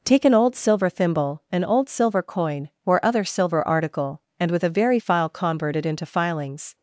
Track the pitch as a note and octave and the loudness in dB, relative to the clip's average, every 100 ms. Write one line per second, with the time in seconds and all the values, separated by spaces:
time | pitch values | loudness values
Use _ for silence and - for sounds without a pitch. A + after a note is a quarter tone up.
0 | - C4 C#4 A3 B3 - - G#3 F#3 - | 4 4 6 4 4 0 0 2 0 0
1 | F3 D#3+ C#3+ D#3 _ F3+ F3+ A#3 C4+ - | 0 0 -2 -6 _ -4 0 0 0 -2
2 | A#3 G3 - F#3 D#3+ C#3+ C#3+ _ - F3+ | 0 0 -2 -4 -2 -4 -10 _ 0 2
3 | A3 A#3+ F#3+ - F3+ D#3+ - D#3+ D#3+ - | 2 0 -4 -2 0 0 0 0 -2 -4
4 | C#3 C#3+ _ _ F3 E3+ F3 E3 A#3+ B3 | -6 -8 _ _ -2 0 0 0 2 0
5 | - F3 D#3+ - F3 D#3+ D3+ D3+ D#3+ D#3 | 2 0 0 -2 -4 -2 -2 -2 -2 -4
6 | E3 F3+ E3+ D#3+ C#3 C#3+ - _ | -4 -2 -2 -4 -8 -10 -16 _